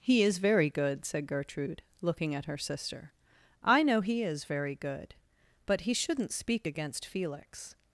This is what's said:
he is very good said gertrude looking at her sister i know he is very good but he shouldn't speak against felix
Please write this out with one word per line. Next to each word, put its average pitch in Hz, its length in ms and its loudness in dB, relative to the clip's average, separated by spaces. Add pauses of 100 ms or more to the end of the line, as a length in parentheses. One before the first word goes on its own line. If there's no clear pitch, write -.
he 247 200 6
is 202 160 4
very 190 320 4
good 143 340 -2
said 147 220 -4
gertrude 143 560 -6 (180)
looking 165 320 0
at 143 120 -6
her 147 120 -8
sister - 560 -8 (500)
i 269 200 6
know 240 180 4
he 233 220 -2
is 151 220 -4
very 143 300 -4
good 139 380 -10 (540)
but 190 140 2
he 208 120 0
shouldn't 277 400 0
speak - 340 -2
against 151 400 -6
felix - 720 -6 (180)